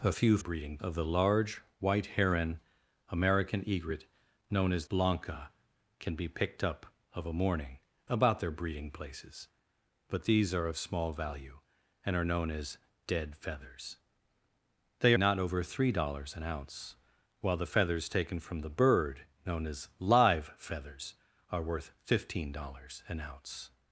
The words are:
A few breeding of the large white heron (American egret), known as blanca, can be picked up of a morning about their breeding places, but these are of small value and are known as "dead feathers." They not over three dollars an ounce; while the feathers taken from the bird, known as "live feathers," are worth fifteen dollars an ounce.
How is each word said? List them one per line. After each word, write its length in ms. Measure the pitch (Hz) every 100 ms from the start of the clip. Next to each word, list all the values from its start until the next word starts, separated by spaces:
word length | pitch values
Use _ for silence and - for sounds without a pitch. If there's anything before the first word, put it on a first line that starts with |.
A 80 | 104
few 300 | - 117 104
breeding 400 | - 80 73 76
of 160 | 92 82
the 80 |
large 580 | 80 87 95 107 107 - _ _
white 280 | 95 101 98
heron 520 | - 95 87 82 82 _ _ _ _ _
(American 520 | 85 92 98 95 101
egret), 420 | 98 95 80 78 - _ _ _ _
known 220 | 98 92
as 140 | 90 78
blanca, 640 | 95 92 85 - 76 69 _ _ _ _ _
can 160 | - 80
be 100 | 85
picked 340 | - 104 -
up 260 | 90 76 - _ _
of 120 | 90
a 60 | 82
morning 480 | 82 95 85 69 65 _ _ -
about 320 | 120 120 107
their 100 | 85
breeding 400 | 78 82 73 73
places, 560 | - 71 69 - - - _ _ _ _ _ _
but 160 | 92
these 280 | 101 110 98
are 140 | 90 82
of 100 | 80
small 360 | - 87 82
value 460 | 78 78 71 67 65 _ _ _ _
and 120 | - 90
are 80 |
known 260 | 85 85 82
as 280 | 78 71 - _ _ -
"dead 300 | 85 76 73
feathers." 580 | - 73 71 - - - _ _ _ _ _ _ _ _ _ _
They 160 | 120
not 240 | 117 101 98
over 240 | 90 90
three 280 | 85 - 135
dollars 440 | 90 73 71 69
an 80 | 80
ounce; 520 | 80 78 69 - - - _ _ _ _
while 180 | 98 87
the 140 | 87
feathers 360 | 110 87 82 -
taken 300 | 95 82 87
from 220 | - 80
the 140 | 76
bird, 520 | 76 131 104 76 67 - _
known 220 | 90 85 80
as 220 | 76 - _
"live 520 | 92 120 117 82 73 -
feathers," 560 | - 78 69 69 - - _ _ _
are 100 | 87
worth 300 | 80 82 - _
fifteen 500 | - 110 - 92 76
dollars 500 | 69 71 67 67 - -
an 140 | 82
ounce. 480 | 71 65 - - - _ _